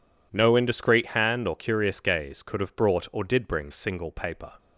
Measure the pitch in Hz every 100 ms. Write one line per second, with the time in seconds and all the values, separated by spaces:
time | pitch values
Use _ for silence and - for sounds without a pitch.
0 | _ _ _ 98 113 120 123 - - 117
1 | 120 113 110 120 104 80 - 110 104 -
2 | - 87 71 - - 98 95 - 107 87
3 | - 110 95 127 110 80 73 - 92 90
4 | 82 - 87 80 - - _